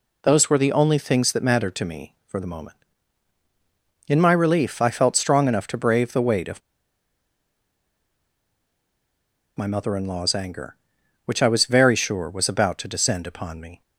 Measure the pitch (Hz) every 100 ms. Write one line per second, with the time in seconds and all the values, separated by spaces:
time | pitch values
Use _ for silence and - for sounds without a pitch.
0 | _ _ - 151 - 143 139 139 151 151
1 | - 127 120 113 127 120 101 - 90 80
2 | 67 _ _ 98 92 82 76 _ _ _
3 | _ _ _ _ _ _ _ _ _ _
4 | - 147 175 170 165 170 117 - 120 -
5 | 127 - - 139 135 110 - 117 120 117
6 | 120 131 120 104 82 92 _ _ _ _
7 | _ _ _ _ _ _ _ _ _ _
8 | _ _ _ _ _ _ _ _ _ _
9 | _ _ _ _ _ - 101 101 110 101
10 | 95 90 90 101 92 82 64 _ _ _
11 | _ _ - 117 123 113 - 127 131 110
12 | - 98 80 95 92 98 98 85 101 95
13 | - 92 85 - 87 80 82 82 _